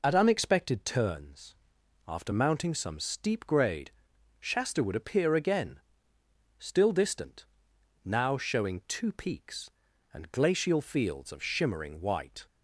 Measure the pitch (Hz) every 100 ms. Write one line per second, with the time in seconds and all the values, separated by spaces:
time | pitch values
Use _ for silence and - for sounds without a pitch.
0 | 139 180 220 220 - 185 - 120 - 127
1 | 107 78 71 71 - _ _ _ _ _
2 | - 82 - 104 143 151 175 156 - 78
3 | - - 214 220 - 151 120 78 69 _
4 | _ _ _ _ - - - - 196 208
5 | - 208 165 160 156 196 104 65 _ _
6 | _ _ _ _ _ _ - 180 214 185
7 | 196 - 127 - _ _ _ _ _ _
8 | 92 110 131 139 - 123 101 92 - -
9 | 226 - 185 - - - - _ _ _
10 | _ - 80 - 156 185 180 160 - 147
11 | 104 67 - 71 - - 151 82 73 78
12 | 95 90 67 - - _